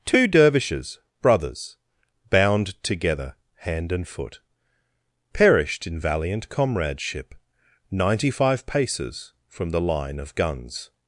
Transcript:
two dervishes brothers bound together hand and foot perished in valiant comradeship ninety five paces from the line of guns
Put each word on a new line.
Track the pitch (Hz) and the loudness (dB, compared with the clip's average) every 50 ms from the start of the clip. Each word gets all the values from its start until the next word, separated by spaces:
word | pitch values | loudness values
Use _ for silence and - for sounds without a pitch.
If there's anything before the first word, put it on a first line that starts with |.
| _ | _
two | - - 254 254 | 4 4 4 4
dervishes | 214 175 160 151 151 143 135 - - 78 67 65 - - _ _ _ _ _ | 6 6 8 6 8 6 2 -2 -2 -6 -6 -6 -10 -16 _ _ _ _ _
brothers | - 131 113 90 76 65 58 - - - - _ _ _ _ _ _ _ _ _ _ _ | 4 4 4 4 2 -6 -10 -12 -16 -16 -18 _ _ _ _ _ _ _ _ _ _ _
bound | - 95 98 101 104 104 104 95 - _ - | 4 4 6 6 4 2 0 -2 -6 _ -6
together | - 107 85 92 85 78 71 67 65 - _ _ _ _ _ | -6 -4 -2 0 -2 -2 -2 -6 -10 -12 _ _ _ _ _
hand | - 87 82 82 85 85 90 | -6 -4 -4 -4 -2 -4 -4
and | 90 87 | -4 -4
foot | - - - 69 - - - _ _ _ _ _ _ _ _ _ _ _ _ _ _ _ _ _ _ | -8 -8 -10 -10 -10 -12 -18 _ _ _ _ _ _ _ _ _ _ _ _ _ _ _ _ _ _
perished | _ - 208 202 139 87 73 - - - - | _ 4 6 6 6 4 2 0 -6 -8 -8
in | - 85 | -8 -8
valiant | 80 78 80 76 80 80 87 98 110 - _ | -4 -2 -2 -2 0 -2 -2 -4 -6 -6 _
comradeship | - - 139 135 120 92 80 73 69 69 - - - 71 65 _ - - _ _ _ _ _ _ _ _ _ _ | -2 -2 -2 0 0 -2 -2 -2 -4 -6 -8 -8 -8 -10 -12 _ -20 -20 _ _ _ _ _ _ _ _ _ _
ninety | 95 92 90 95 110 107 - 139 | -2 0 2 2 2 2 0 -2
five | 123 - 139 131 135 127 _ | 0 2 2 2 2 0 _
paces | - - 147 135 - - - 69 58 - - - - _ _ _ | -4 -2 -2 -2 -2 -4 -6 -8 -8 -8 -12 -18 -18 _ _ _
from | _ _ - 92 82 | _ _ -8 -6 -2
the | 80 85 | -2 -2
line | 87 85 80 73 69 69 73 73 | 0 0 -2 -2 -4 -6 -8 -10
of | 71 71 _ | -10 -8 _
guns | - 90 82 71 64 60 58 - - - _ _ _ _ | -2 -2 -2 -4 -8 -12 -14 -14 -16 -16 _ _ _ _